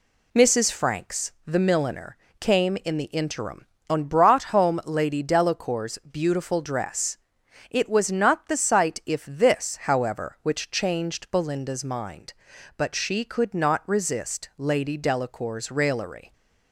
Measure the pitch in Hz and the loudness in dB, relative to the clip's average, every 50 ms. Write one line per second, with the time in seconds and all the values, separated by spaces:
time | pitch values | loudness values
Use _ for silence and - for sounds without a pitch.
0 | _ _ _ _ _ _ _ 233 247 240 - 240 220 - - - - 131 110 87 | _ _ _ _ _ _ _ 6 6 6 6 2 2 0 -2 0 0 0 0 -2
1 | - _ - - - - _ _ _ - 156 180 185 190 180 160 143 127 87 87 | -8 _ -8 -8 -8 -8 _ _ _ -2 0 2 4 4 2 2 2 -2 -4 -8
2 | 85 - - _ _ _ _ _ - - 208 185 180 185 190 - - 165 156 151 | -12 -16 -18 _ _ _ _ _ 2 2 4 4 4 2 -2 -4 -4 -4 -4 -4
3 | 143 - - 160 156 151 - - 110 85 - - - _ _ _ _ - 160 156 | -4 -4 -4 -4 -4 -2 -4 -6 -8 -8 -10 -12 -20 _ _ _ _ -4 -2 -2
4 | 147 143 156 160 170 196 247 269 - - - 208 185 175 165 165 - - 156 156 | -2 0 4 6 8 8 8 6 2 2 4 4 4 4 2 -2 -4 -4 -2 0
5 | 156 151 147 143 143 147 165 170 175 175 160 - - - 120 117 110 113 - - | 0 0 -2 -4 -2 2 4 4 4 4 0 -2 -4 -4 -4 -4 -4 -8 -10 -12
6 | _ 143 - 147 156 170 175 180 170 - 175 170 147 135 139 127 107 - - - | _ -12 -8 -2 0 0 0 0 -2 -2 -4 -4 -2 -2 -4 -4 -4 -4 -4 -4
7 | - - - _ _ _ _ _ _ _ _ - - - - 247 - - 214 214 | -4 -4 -6 _ _ _ _ _ _ _ _ -20 -18 -4 -2 -2 0 4 2 2
8 | 196 190 190 190 202 214 214 214 _ - 311 277 - - 233 202 170 160 - - | 2 2 0 2 4 4 2 2 _ -4 -2 -2 2 2 4 4 2 2 -2 -8
9 | _ - 156 147 - 143 143 147 214 254 - - - - - - - - 139 131 | _ -6 -6 -6 -6 -12 -2 4 4 4 4 2 -4 -8 -8 -6 0 0 2 2
10 | 123 113 107 - 90 - - _ _ 151 151 - - _ - - - 185 175 165 | 2 -2 -4 -6 -8 -10 -12 _ _ -4 -4 -4 -6 _ -4 -2 -2 -2 -2 -2
11 | 165 170 160 - - _ - 180 170 151 143 139 135 131 135 123 131 135 127 120 | -4 -6 -6 -8 -10 _ -2 -2 -2 -2 -4 -4 -6 -6 -6 -6 -6 -6 -6 -6
12 | 110 98 82 71 - - - _ _ - - - - - _ - 151 - - - | -6 -8 -10 -14 -18 -20 -20 _ _ -20 -20 -20 -20 -20 _ -4 -4 -4 -2 -6
13 | - - 185 214 233 _ - 240 240 220 - 175 160 147 151 - _ - 202 208 | -4 -2 -2 -4 -4 _ -2 -2 -2 0 0 0 2 2 0 0 _ -2 -2 -2
14 | 180 - 135 113 - - - - - - _ - 139 147 147 143 139 143 151 147 | 0 -2 -4 -4 -4 -8 -10 -10 -12 -16 _ -6 -2 0 0 0 -2 -4 -6 -2
15 | 147 147 131 127 127 120 - - 123 113 113 113 113 - 127 147 147 147 135 117 | -2 -2 0 0 -4 -8 -8 -8 -6 -6 -6 -8 -10 -4 0 0 2 2 0 -2
16 | 104 87 67 57 - - _ _ _ _ _ _ _ _ | -4 -8 -12 -16 -18 -20 _ _ _ _ _ _ _ _